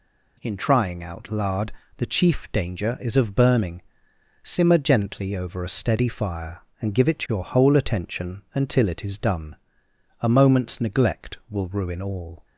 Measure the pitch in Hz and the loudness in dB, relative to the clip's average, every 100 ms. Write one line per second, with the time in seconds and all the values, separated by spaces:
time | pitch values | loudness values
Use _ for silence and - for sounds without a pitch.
0 | _ _ _ _ 120 98 - 131 95 87 | _ _ _ _ -8 -4 2 2 2 -6
1 | 85 87 - 107 101 95 107 - _ - | -10 -12 -6 -2 -2 -2 -4 -8 _ -8
2 | 120 - 175 - - - 87 90 107 127 | -4 2 2 2 -2 -4 -4 -4 -4 -4
3 | 120 123 110 95 123 123 92 85 _ _ | 0 0 2 4 4 4 0 -8 _ _
4 | _ _ _ _ - - 170 170 139 120 | _ _ _ _ -4 2 4 4 4 2
5 | 101 - 98 98 90 92 87 - - 110 | 2 -6 -6 -4 -6 -6 -2 -2 0 0
6 | 123 - 101 85 82 85 _ _ 110 101 | 0 -2 -4 -4 -8 -12 _ _ -2 2
7 | 127 151 - 104 90 127 135 143 - 131 | 2 0 -4 -4 0 2 4 4 2 -4
8 | 87 - 90 98 _ 143 139 - 104 82 | -4 -8 -8 -10 _ -4 0 2 0 -2
9 | 101 101 113 87 78 - _ _ _ _ | -6 -2 -2 -2 -8 -16 _ _ _ _
10 | _ _ 117 123 139 131 117 - 113 131 | _ _ 2 6 6 4 0 -2 -2 2
11 | 110 - - - _ 104 92 101 90 87 | 0 0 -12 -18 _ -6 -4 -4 -4 -6
12 | 98 95 85 82 _ | -6 -8 -10 -14 _